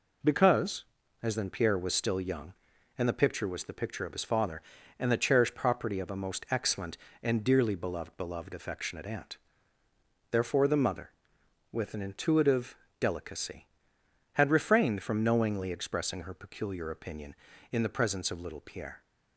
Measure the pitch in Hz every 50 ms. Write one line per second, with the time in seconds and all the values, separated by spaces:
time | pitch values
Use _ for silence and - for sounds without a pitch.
0 | _ _ _ _ - 147 143 - 190 190 143 113 147 208 - - - _ _ _
1 | _ _ _ _ - 113 104 110 101 92 - - 117 110 101 92 87 92 - -
2 | - 113 95 95 92 90 87 78 73 87 - _ _ _ _ _ _ _ _ -
3 | 120 123 123 - 143 135 - - 110 95 90 87 - - - - 117 - - -
4 | 98 85 - - - - 117 110 110 95 80 80 _ - - - - - - -
5 | 131 123 120 - - - 139 127 120 - - - - 127 120 - - 110 101 95
6 | 92 90 98 98 98 95 92 - - - 127 127 - - - - 90 85 - -
7 | - - - - - 117 117 113 104 120 131 131 123 110 101 87 - 90 90 85
8 | 80 85 _ - 90 87 87 85 85 90 90 87 - 92 82 - - - - 85
9 | - 98 110 92 - _ - _ _ _ _ _ _ _ _ _ _ _ _ _
10 | _ _ _ _ _ _ - 117 117 - - 139 139 139 151 147 131 101 87 -
11 | 73 - _ _ _ _ _ _ _ _ _ _ _ _ - 117 107 - - 107
12 | 98 98 95 - - - 156 156 151 143 135 127 123 - - _ _ _ _ _
13 | - 107 87 80 _ - - - - - - - _ _ _ _ _ _ _ _
14 | _ _ _ _ _ _ _ - 147 139 156 151 - - 214 233 208 127 107 95
15 | - - 110 107 110 117 117 117 113 107 104 98 95 92 87 85 - - - 87
16 | 82 - - 92 82 92 87 _ - - - - 110 101 95 87 82 80 78 _
17 | - 90 78 76 73 73 71 _ - - - - - _ - 117 113 107 - -
18 | 120 104 95 95 90 - 92 85 87 85 78 71 _ - - 92 78 69 - -
19 | _ _ _ _ _ _ _